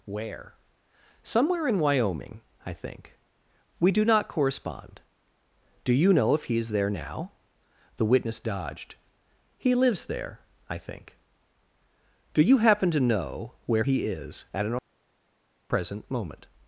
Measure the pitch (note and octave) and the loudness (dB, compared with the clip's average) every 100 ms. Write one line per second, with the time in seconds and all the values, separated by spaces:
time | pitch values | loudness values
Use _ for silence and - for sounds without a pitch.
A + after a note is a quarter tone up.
0 | - G#2 A2 F2 - _ _ _ _ _ | -8 -8 -8 -10 -16 _ _ _ _ _
1 | _ _ - A3 D4+ F4 D4+ G3+ D3+ C#3 | _ _ -2 0 2 0 0 2 2 2
2 | G#2+ D#2+ G1+ A2+ _ _ - F2 - - | 0 -2 -8 -16 _ _ -12 -10 -12 -14
3 | - _ _ _ _ _ _ _ F3+ G3 | -20 _ _ _ _ _ _ _ 2 2
4 | G#3+ A3 - - C3+ - - C#2 E2 - | 2 2 0 -2 -2 -2 -10 -10 -16 -20
5 | _ _ _ _ _ _ _ _ - B2+ | _ _ _ _ _ _ _ _ 0 2
6 | F#3 E3+ A2+ D3 - A2+ A2+ G#2 G2+ F#2+ | 4 4 4 0 0 -2 0 0 0 -2
7 | C#2+ F2 F3+ _ _ _ _ _ _ - | -6 -8 -10 _ _ _ _ _ _ -2
8 | A2 B2 A2+ - A2+ G2 D2+ - - - | 2 2 0 -6 -6 -6 -8 -10 -16 -20
9 | _ _ _ _ _ _ B3 B3 B3+ G#3 | _ _ _ _ _ _ 0 2 2 0
10 | - C2 G#1+ - _ _ _ F2 - G1+ | -6 -6 -8 -14 _ _ _ -10 -8 -14
11 | - _ _ _ _ _ _ _ _ _ | -16 _ _ _ _ _ _ _ _ _
12 | _ _ _ - F3 B3+ A3+ G#3 F3+ D#3 | _ _ _ 2 6 6 6 4 2 2
13 | B2 G#2+ C#2+ C#2 B2 _ - A2+ A#2+ C3+ | 2 2 -2 -6 -10 _ 0 2 2 0
14 | G#2 F2 D2 - - F#2+ G#2 A#2+ _ _ | 0 -4 -6 -10 -8 -4 -2 -4 _ _
15 | _ _ _ _ _ _ _ G2+ F#2 G#2 | _ _ _ _ _ _ _ -2 -2 -8
16 | - B2+ F2+ - - _ | -6 -6 -4 -10 -20 _